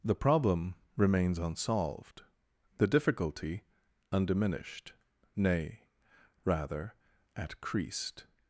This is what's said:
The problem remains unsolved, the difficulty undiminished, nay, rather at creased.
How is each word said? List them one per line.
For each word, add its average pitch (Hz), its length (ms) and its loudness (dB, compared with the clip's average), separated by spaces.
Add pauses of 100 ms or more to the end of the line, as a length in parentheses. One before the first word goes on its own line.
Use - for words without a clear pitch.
The 104 120 2
problem 98 600 2 (200)
remains 92 420 4
unsolved, 85 840 -4 (540)
the 107 100 4
difficulty 98 760 0 (500)
undiminished, 95 800 -2 (420)
nay, 90 520 0 (580)
rather 78 480 -2 (420)
at - 260 -8
creased. - 640 -6 (240)